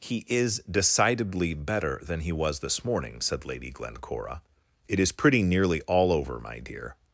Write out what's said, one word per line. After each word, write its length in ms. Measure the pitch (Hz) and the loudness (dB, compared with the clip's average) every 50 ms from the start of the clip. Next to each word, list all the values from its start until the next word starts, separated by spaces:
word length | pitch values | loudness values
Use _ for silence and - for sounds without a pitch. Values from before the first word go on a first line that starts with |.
"He 240 | - - 123 110 - | -6 -6 -6 -6 -2
is 360 | - 123 120 123 120 110 - - - | 0 0 2 2 2 0 -4 -6 0
decidedly 840 | 90 104 95 - - - 104 113 123 117 113 98 92 92 87 85 80 | 0 2 4 4 4 6 4 4 4 2 -2 -2 0 0 0 0 0
better 480 | 73 73 - 107 104 - 73 65 - - | -4 -4 -2 -2 0 0 -2 -4 -4 -4
than 180 | - 85 82 | -6 -4 -4
he 100 | 78 85 | -2 -2
was 280 | 82 78 80 76 73 - | -2 0 0 0 0 -2
this 240 | - - - - - | -2 -2 -4 -2 -2
morning," 380 | 117 117 90 65 57 57 57 | -2 -2 -2 -2 -6 -8 -4
said 240 | - - - 65 64 | -4 -2 -2 -4 -6
Lady 260 | 65 65 62 62 64 | -8 -10 -8 -10 -12
Glencora. 720 | 64 - 58 58 58 - 62 - 64 58 50 - 64 - _ _ _ _ _ _ _ _ _ - | -12 -10 -12 -12 -12 -14 -10 -8 -8 -8 -6 -8 -10 -12 _ _ _ _ _ _ _ _ _ -2
"It 100 | 101 95 | 2 2
is 140 | 95 90 | 2 2
pretty 300 | - - - 147 131 117 | 2 4 4 6 6 6
nearly 400 | 98 90 90 95 98 87 82 80 | 4 4 4 4 4 4 2 0
all 280 | - - 90 90 92 90 | 0 2 4 4 4 4
over, 300 | 85 76 67 65 62 58 | 4 2 0 -4 -8 -10
my 180 | 57 55 58 58 | -10 -12 -12 -12
dear. 380 | 60 57 57 50 - 62 - _ _ _ | -12 -12 -12 -12 -12 -14 -16 _ _ _